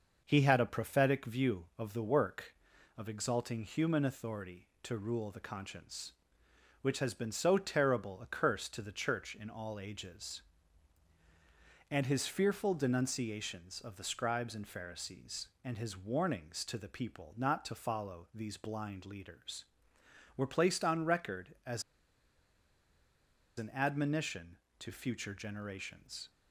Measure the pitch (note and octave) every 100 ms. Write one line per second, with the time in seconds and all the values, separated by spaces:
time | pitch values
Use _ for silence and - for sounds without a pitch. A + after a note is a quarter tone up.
0 | _ _ - D3 C#3 B2+ A#2 - A2 C#3
1 | C3+ C#3 A#2+ A#2+ C3 F#2 E2 - A2+ A2
2 | G#2+ C#3+ G2 - - _ _ - - -
3 | A2 G#2+ - A#2+ - A#2 G2+ - D#3+ D#3
4 | C#3 C3+ A#2 G#2+ F#2 F2+ _ _ - A#2
5 | G#2+ A#2+ G#2+ G2 - G2+ F#2+ F2 D#2 -
6 | - _ _ _ _ _ - _ C3+ C3+
7 | C3 G#2+ A2+ - E3+ G3 G3 D3+ C#3 B2
8 | G2 F#2 - - D3 G2+ - - G#2 -
9 | - A2+ - G#2+ G#2+ A2+ A2 G#2+ G2 G#2
10 | F#2+ E2 - - - _ _ _ _ _
11 | _ _ - - - _ - - _ C#3+
12 | C3 C3+ - - G3 G3 G3+ E3+ C3+ B2+
13 | C3 - A2+ G#2+ - F2+ F2 - A#2 G2
14 | - - A#2 A#2+ A#2 G#2+ G2+ G2+ F2 E2+
15 | - F#2 A#1+ - - _ B2+ G#2+ A#2 F#2
16 | G2 C3+ F3+ G2 D#2 - - A2+ G2 -
17 | A#2+ - D#2+ A2 C3 D#3 - - - A2
18 | G2+ F2 E2 A2 G#2+ G2 A2 G#2+ G#2+ F#2+
19 | F#2 G2+ F#2 E2 - - - _ _ _
20 | - - - - C3 - F3+ - E3+ E3
21 | D#3+ E3+ - F#2 F2+ - - A#2 - _
22 | _ _ _ _ _ _ _ _ _ _
23 | _ _ _ _ _ - A2 C3 C#3+ C#3+
24 | D3 D#3 D3+ F#2 E2+ F2 _ _ - -
25 | C3 A2 G#2+ F#2+ G#2+ G#2 G#2 F#2+ - -
26 | - - - _ _